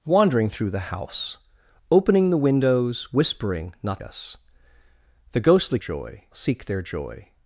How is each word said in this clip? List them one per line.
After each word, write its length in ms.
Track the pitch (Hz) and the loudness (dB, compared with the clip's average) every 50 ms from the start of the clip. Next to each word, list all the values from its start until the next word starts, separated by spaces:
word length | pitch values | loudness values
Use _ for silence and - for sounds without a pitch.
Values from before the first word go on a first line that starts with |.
| _ | _
Wandering 440 | 151 170 202 214 190 131 117 110 107 | 2 4 4 4 4 4 2 0 0
through 220 | - - 110 98 | -2 -4 -4 -4
the 180 | 92 98 92 - | -4 -6 -8 -8
house, 480 | 92 95 - - - - - - - _ _ _ _ _ _ _ _ _ _ _ | -8 -10 -10 -10 -8 -10 -10 -10 -12 _ _ _ _ _ _ _ _ _ _ _
opening 400 | 160 190 190 - 196 190 190 185 | 4 4 6 6 4 4 4 4
the 60 | 175 | 2
windows, 760 | 151 139 139 139 135 131 131 127 123 123 120 117 - - - - | 2 2 4 4 4 4 4 2 2 0 -2 -4 -6 -10 -2 0
whispering 640 | 151 170 - - - - 101 92 82 82 90 87 _ - | 0 0 0 -2 -4 -4 -4 -4 -4 -6 -10 -12 _ -6
not 180 | 104 98 - | -6 -6 -6
us, 340 | - - - - - - - - _ _ _ _ _ _ _ _ _ _ _ _ _ _ _ _ _ - | -10 -16 -14 -16 -16 -16 -18 -20 _ _ _ _ _ _ _ _ _ _ _ _ _ _ _ _ _ -6
the 80 | - 123 | -6 0
ghostly 400 | 107 160 175 190 - - 131 | 4 4 4 4 4 -2 -4
joy 480 | 101 - - 82 71 62 57 - - _ _ | -4 -4 -6 -8 -8 -10 -12 -16 -18 _ _
seek 320 | _ - - - 123 - - | _ -4 -4 -4 -4 -4 -6
their 160 | - 101 95 | -6 -6 -6
joy. 480 | 87 - - 80 71 58 57 64 - _ _ _ _ | -6 -8 -8 -8 -8 -10 -12 -16 -20 _ _ _ _